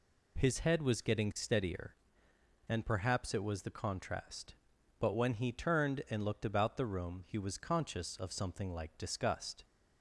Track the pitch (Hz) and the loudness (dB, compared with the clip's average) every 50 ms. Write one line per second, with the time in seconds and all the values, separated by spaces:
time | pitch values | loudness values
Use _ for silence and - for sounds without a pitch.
0 | _ _ _ _ _ _ _ - - 131 - - - 165 170 165 151 131 117 - | _ _ _ _ _ _ _ 4 4 4 4 4 2 2 2 4 4 2 2 2
1 | - - 110 101 107 104 - - - - 117 107 92 87 82 - - - - _ | 2 0 2 2 2 0 0 -4 0 2 2 2 4 0 -2 -4 -8 -12 -16 _
2 | _ _ _ _ _ _ _ _ _ _ _ _ _ - 113 113 104 - 113 95 | _ _ _ _ _ _ _ _ _ _ _ _ _ -2 -2 0 2 0 0 2
3 | 90 127 123 123 - - - 110 98 104 104 95 - 104 - - - 104 95 92 | 4 2 2 2 0 -2 -2 -2 0 0 -2 -2 -4 -8 -8 -4 -2 -2 -2 -4
4 | - - 95 90 - - - - - - - _ _ _ _ _ _ _ _ _ | -4 -6 -6 -6 -6 -10 -14 -14 -14 -16 -18 _ _ _ _ _ _ _ _ _
5 | - 104 95 113 120 123 117 101 127 123 117 - - 170 170 156 147 143 135 120 | 0 2 2 2 2 0 2 0 0 -2 -2 -2 0 2 4 4 4 2 0 -2
6 | - - 117 107 101 104 107 - - 110 98 101 104 113 - - 131 113 98 90 | -4 -2 -2 0 0 0 -2 0 -4 0 2 4 2 2 2 -2 -2 0 0 -2
7 | 87 87 90 92 90 - - 107 95 98 92 - - - 170 165 143 - - 85 | -2 -4 -6 -8 -10 -4 -4 -2 -2 -2 -4 -6 -2 0 0 0 0 -2 -4 -6
8 | 78 - - - 98 - - - 104 92 - - 101 92 87 85 80 78 - - | -6 -6 -6 -8 -8 -8 -4 -4 -4 -4 -2 -4 -6 -4 -4 -6 -8 -8 -8 -8
9 | - - - - - 135 - - - - - - - _ _ _ _ _ _ _ | -6 -6 -4 0 2 0 0 0 -4 -12 -12 -12 -18 _ _ _ _ _ _ _